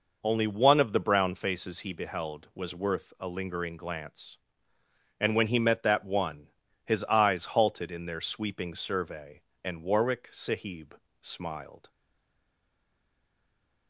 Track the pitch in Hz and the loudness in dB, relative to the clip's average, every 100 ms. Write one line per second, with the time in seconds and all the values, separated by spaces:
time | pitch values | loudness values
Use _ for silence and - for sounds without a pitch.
0 | _ _ 110 113 110 101 135 147 123 104 | _ _ 0 2 0 6 8 8 6 2
1 | 92 101 92 87 101 90 92 85 95 85 | 4 4 4 0 -4 -4 -6 -8 -8 -8
2 | 87 92 80 76 - - 90 87 98 92 | -6 -6 -6 -8 -14 -10 -8 -2 0 0
3 | - - 95 90 95 87 85 82 85 82 | -4 -10 -8 -6 -6 -4 -6 -6 -8 -6
4 | 76 - - - _ _ _ _ _ _ | -8 -14 -18 -18 _ _ _ _ _ _
5 | _ _ 107 110 110 120 117 113 110 104 | _ _ 2 4 4 4 4 2 2 2
6 | 95 98 85 73 78 _ _ _ - 107 | 2 -2 -2 -6 -20 _ _ _ -2 -2
7 | 101 110 104 90 - 117 107 - 82 85 | 2 4 4 2 0 2 2 0 -8 -8
8 | 85 85 - - 107 95 87 82 - 98 | -8 -6 -6 -4 -6 -6 -8 -8 -4 -2
9 | 85 78 73 71 _ _ 92 85 82 104 | -4 -10 -14 -20 _ _ -10 -8 0 2
10 | 120 123 - - - 107 101 85 76 - | 2 -2 -8 -10 -4 -4 -6 -10 -14 -20
11 | _ _ - - 87 78 69 - - _ | _ _ -14 -8 -8 -8 -12 -20 -20 _
12 | _ _ _ _ _ _ _ _ _ _ | _ _ _ _ _ _ _ _ _ _
13 | _ _ _ _ _ _ _ _ | _ _ _ _ _ _ _ _